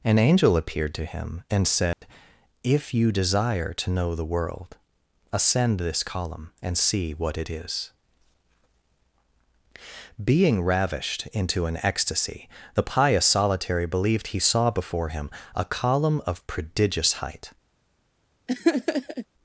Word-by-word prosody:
An 110 -2 +4
angel 115 - +6
appeared 80 -2 -3
to 80 - -5
him 80 +3 -9
and 100 -3 +2
said:" 85 +3 +1 0.6
If 145 +4 +1
you 115 -2 +3
desire 100 -1 0
to 90 - -3
know 90 -2 -1
the 85 -1 -5
world, 85 +2 -5 0.6
ascend 120 -5 +3
this 85 -2 -1
column, 85 -2 -8
and 90 -1 -5
see 85 -2 +2
what 80 0 -5
it 80 +1 -6
is." 80 +2 -6 2.3
Being 130 - +4
ravished 90 -5 -1
into 90 -4 -1
an 80 0 -4
ecstasy, - - 0 0.2
the - - +2
pious - - +4
solitary 95 -3 +2
believed 100 +5 0
he 100 - -4
saw 115 +5 +4
before 85 -4 -4
him 75 -2 -8 0.2
a - - -2
column 145 +4 +1
of 90 0 -6
prodigious 95 +5 +1
height. - - -10
90 Hz, 125 wpm, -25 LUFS, 85-110 Hz, 2.3 s, angel